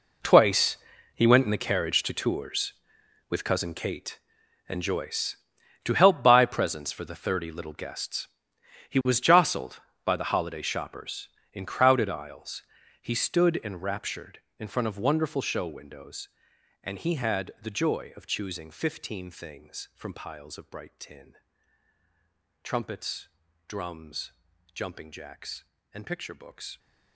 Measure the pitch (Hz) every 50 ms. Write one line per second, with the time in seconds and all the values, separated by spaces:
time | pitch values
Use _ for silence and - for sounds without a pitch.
0 | _ _ _ _ - - - 156 113 104 95 - - - - - - - - -
1 | - _ _ - 117 117 123 131 131 107 104 98 - - 104 92 85 82 85 -
2 | - - 95 - - 120 92 73 69 69 - - - - - _ _ _ _ _
3 | _ _ _ _ _ _ 85 87 - - 95 90 - 87 80 - - 101 87 76
4 | _ - - - _ _ _ _ _ _ _ _ _ - - 90 90 98 92 85
5 | 69 - - - - - - _ _ _ _ _ _ _ - _ _ - 110 -
6 | 170 196 175 143 123 127 120 123 127 - - - 101 82 - 78 73 - - -
7 | 87 78 87 - - 107 95 90 85 82 80 85 82 78 76 - - 67 71 -
8 | - - - - - _ _ _ _ _ _ _ _ - - - - _ - 135
9 | - 127 123 - - - 170 180 165 - - - 64 64 - - _ _ _ _
10 | _ - 90 82 82 - - 92 85 85 - 78 78 - - 87 76 73 - 65
11 | - - - - - - _ _ _ _ _ 101 95 - - - 131 131 131 123
12 | 107 95 82 76 73 73 69 69 - - - - _ _ _ - _ - _ _
13 | _ - 120 - - - - 175 175 175 156 - - 107 98 87 87 98 98 104
14 | - - - - 80 87 - - _ _ _ _ 110 104 - 127 117 110 95 101
15 | 104 135 151 160 156 - - 139 - - - 110 90 82 73 67 73 71 71 69
16 | 69 69 - - - _ _ _ _ _ _ _ _ _ _ _ _ - 101 -
17 | - 165 170 135 120 113 104 95 98 - - _ - 110 101 - 160 160 117 76
18 | 65 73 - - - - - - 101 95 85 85 80 80 - - - 156 - -
19 | - - 110 95 90 90 - - - 80 73 73 76 - - - - - _ _
20 | - 104 87 - - 82 78 76 71 73 - - 78 _ - 78 73 - _ _
21 | - - 78 71 69 65 _ _ _ _ _ _ _ _ _ _ _ _ _ _
22 | _ _ _ _ _ _ _ _ _ _ _ _ _ - - 120 110 - 104 -
23 | - - - - - _ _ _ _ _ _ _ _ - 104 101 90 87 85 80
24 | 80 78 71 - - - _ _ _ _ _ _ _ _ _ - 104 92 87 -
25 | 78 80 76 - 76 71 71 _ - - - - _ _ _ _ _ _ - 104
26 | 98 - 175 - - - 82 71 - 73 - - - - - _ _ _ _ _
27 | _ _ _